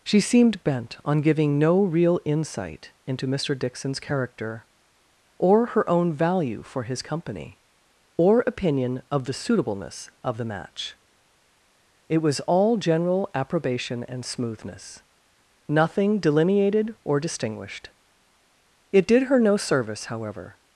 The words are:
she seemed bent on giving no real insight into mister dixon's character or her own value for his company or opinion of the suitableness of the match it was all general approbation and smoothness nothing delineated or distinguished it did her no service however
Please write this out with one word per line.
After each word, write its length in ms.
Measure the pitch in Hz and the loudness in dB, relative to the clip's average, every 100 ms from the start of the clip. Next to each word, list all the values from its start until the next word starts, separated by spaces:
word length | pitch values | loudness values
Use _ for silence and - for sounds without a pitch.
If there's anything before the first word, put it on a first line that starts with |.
she 160 | - 208 | 4 2
seemed 440 | - 240 240 202 | 6 6 6 4
bent 340 | - 131 117 - | -2 -4 -6 -8
on 180 | - 151 | 0 2
giving 380 | 151 151 151 143 | 2 2 2 4
no 240 | 156 180 | 4 4
real 360 | 202 160 170 175 | 2 4 2 2
insight 680 | 151 151 151 - 90 78 - _ - | 0 -2 -2 -6 -10 -12 -20 _ -8
into 200 | 127 131 | -6 -4
mister 260 | 135 - | -4 -4
dixon's 460 | 135 127 - 135 135 | -4 -4 -6 -8 -8
character 640 | - 143 123 - 110 113 _ _ _ _ _ _ _ _ | -4 -4 -4 -6 -10 -10 _ _ _ _ _ _ _ _
or 300 | 180 214 240 | 4 4 4
her 220 | 220 - | 0 2
own 240 | 175 175 | 2 0
value 500 | 143 165 185 139 104 | 0 0 0 -2 -6
for 200 | - 135 | -8 -8
his 200 | 113 127 | -6 -8
company 580 | - 151 - 92 73 - _ _ _ _ _ - | -6 -8 -8 -12 -14 -18 _ _ _ _ _ 2
or 240 | 175 233 | 4 4
opinion 640 | 247 - 190 139 127 127 _ | 0 -2 -2 0 -2 -4 _
of 140 | 143 | -4
the 80 | 131 | -4
suitableness 760 | 135 - 226 120 98 82 - - _ | -6 0 0 0 -4 -8 -14 -20 _
of 140 | 131 117 | -8 -6
the 80 | |
match 500 | 113 98 - - - - _ _ _ _ _ _ _ _ _ _ _ | -8 -8 -12 -12 -14 -14 _ _ _ _ _ _ _ _ _ _ _
it 100 | 160 | 0
was 220 | 156 135 | 2 0
all 360 | - 175 214 233 | 0 2 2 2
general 540 | 165 160 175 185 196 | 0 0 2 -2 -2
approbation 680 | 131 135 170 135 123 - 120 | -6 -4 -2 -2 -4 -6 -8
and 200 | 120 127 | -8 -10
smoothness 760 | 120 - 117 110 98 98 - - _ _ _ _ _ _ - | -10 -6 -6 -6 -12 -16 -20 -20 _ _ _ _ _ _ -2
nothing 520 | 151 160 - 202 214 | 2 2 2 0 2
delineated 760 | 165 147 170 202 196 214 220 220 | 2 2 4 2 2 0 -4 -8
or 160 | - 143 | -4 -2
distinguished 680 | 160 - 113 107 98 - - _ _ _ _ _ _ _ _ _ _ | -2 -6 -8 -8 -12 -16 -18 _ _ _ _ _ _ _ _ _ _
it 140 | 196 180 | 2 6
did 160 | 240 | 4
her 160 | 262 269 | 6 4
no 180 | 214 202 | 4 2
service 480 | - 143 110 107 | 2 0 0 -8
however 520 | - 113 110 95 95 - _ | -8 -8 -8 -10 -16 -20 _